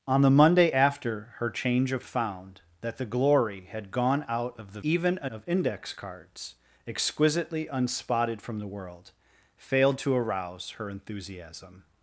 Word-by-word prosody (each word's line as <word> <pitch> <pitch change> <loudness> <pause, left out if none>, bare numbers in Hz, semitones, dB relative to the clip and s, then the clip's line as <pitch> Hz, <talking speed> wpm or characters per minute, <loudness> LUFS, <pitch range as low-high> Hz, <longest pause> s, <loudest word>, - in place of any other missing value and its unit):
On 135 +1 +4
the 135 - +7
Monday 165 +4 +8
after 130 -5 +1
her 120 -1 -2
change 125 +4 0
of 130 -1 -3
found 95 -6 -5 0.2
that 115 +2 -7
the 130 - -3
glory 120 -6 +2
had 105 -3 -9
gone 130 +4 +1
out 120 +1 -3
of 100 -3 -15
the 105 - -11
even 175 +4 +1
a 135 - -4
of 110 -2 -12
index 180 +1 -1
cards, 65 - -12 0.3
exquisitely 155 +1 0
unspotted 120 -3 -1
from 110 -1 -7
the 105 - -8
world, 95 -2 -12 0.4
failed 135 0 +3
to 135 -1 0
arouse 95 -7 -3
her 105 -2 -8
enthusiasm. 95 -2 -12
120 Hz, 155 wpm, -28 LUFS, 100-135 Hz, 0.4 s, Monday